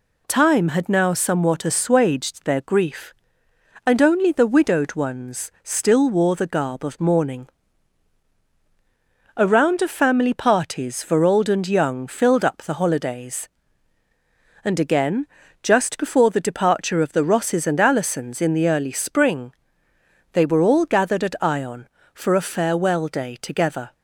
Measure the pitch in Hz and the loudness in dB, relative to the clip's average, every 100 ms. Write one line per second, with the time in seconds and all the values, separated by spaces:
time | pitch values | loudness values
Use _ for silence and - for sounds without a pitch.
0 | _ _ - 247 311 285 170 160 175 190 | _ _ -4 2 4 4 2 -2 0 0
1 | 185 175 - 175 170 160 165 - - 254 | 2 0 -2 0 0 0 -4 -4 2 4
2 | 220 135 - - - 139 - 196 170 - | 4 0 -6 -8 -4 -4 0 -2 -2 -8
3 | - _ _ _ _ _ _ - - 247 | -20 _ _ _ _ _ _ -6 0 4
4 | 294 349 381 302 233 277 302 165 143 156 | 4 4 0 2 2 4 2 0 -2 -4
5 | 135 127 123 123 - _ - - 208 240 | -4 -6 -12 -12 -14 _ -8 -2 2 4
6 | 277 180 175 180 185 165 135 127 147 - | 4 2 0 0 -2 -2 -4 -6 -10 -2
7 | 170 170 143 127 127 _ _ _ _ _ | 0 2 0 -8 -16 _ _ _ _ _
8 | _ _ _ _ _ _ _ _ _ _ | _ _ _ _ _ _ _ _ _ _
9 | _ _ _ - 196 220 311 359 359 - | _ _ _ 0 4 4 4 0 -4 0
10 | 269 254 247 240 247 196 160 - 127 - | 2 2 0 0 2 2 0 -6 -8 -8
11 | - 160 170 202 214 196 180 196 143 127 | -2 2 4 4 2 -2 0 0 0 -2
12 | 127 - 247 254 160 - - 160 180 156 | -10 0 2 2 0 -4 -10 -2 0 0
13 | 139 123 123 - - _ _ _ _ _ | -4 -8 -12 -14 -14 _ _ _ _ _
14 | _ _ _ _ _ _ 208 175 151 151 | _ _ _ _ _ _ -4 -2 0 0
15 | 135 220 285 _ _ _ - 226 - - | 0 -4 -6 _ _ _ 2 2 2 -6
16 | 294 269 226 202 208 - 185 180 - 170 | -2 2 2 2 -4 0 0 0 -2 -2
17 | 151 170 151 220 - 180 160 151 220 262 | 0 0 0 0 0 -4 -2 0 2 2
18 | 175 - 123 123 165 160 165 156 139 - | -2 -8 -10 -4 -2 0 0 0 -4 -8
19 | - - 285 147 123 _ _ _ _ _ | -6 0 0 -2 -10 _ _ _ _ _
20 | _ _ _ 180 156 160 180 302 330 208 | _ _ _ 0 2 4 4 2 2 0
21 | 190 202 202 - 175 143 131 120 120 _ | 0 -2 -4 -2 -2 -2 -6 -12 -18 _
22 | _ - - 185 175 - 165 170 185 175 | _ -8 0 0 -2 -4 -2 0 0 -2
23 | 156 143 123 120 - 151 160 139 120 _ | -4 -6 -8 -12 -8 -2 -2 -4 -14 _